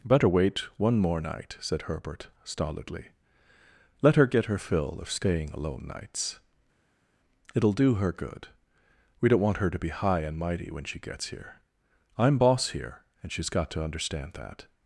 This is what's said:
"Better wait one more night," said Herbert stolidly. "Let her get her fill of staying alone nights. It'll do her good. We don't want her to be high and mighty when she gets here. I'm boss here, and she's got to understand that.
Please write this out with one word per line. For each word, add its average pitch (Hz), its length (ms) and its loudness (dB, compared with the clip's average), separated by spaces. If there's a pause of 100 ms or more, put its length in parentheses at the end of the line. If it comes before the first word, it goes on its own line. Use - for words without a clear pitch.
"Better 127 240 6
wait 92 320 4 (200)
one 113 180 4
more 85 240 2
night," - 400 -10
said - 220 -4
Herbert - 460 -8 (160)
stolidly. - 640 -8 (960)
"Let 151 120 8
her 143 120 8
get 120 180 2
her 101 140 -2
fill 78 400 -2
of 90 100 -12
staying 82 420 0
alone 71 360 -8
nights. - 520 -10 (1120)
It'll 110 220 4
do 135 200 4
her 95 180 0
good. - 360 -12 (720)
We 120 80 4
don't 113 120 8
want 101 180 2
her 95 100 2
to 85 100 -4
be 82 100 -4
high 92 320 0
and 78 180 -6
mighty 85 320 -4
when 73 140 -10
she - 140 -12
gets - 280 -10
here. - 300 -14 (600)
I'm 127 220 4
boss 127 320 4
here, 60 360 -10 (160)
and 90 100 -10
she's - 180 -6
got 85 220 -2
to 80 120 -4
understand 78 520 -6
that. - 320 -14 (180)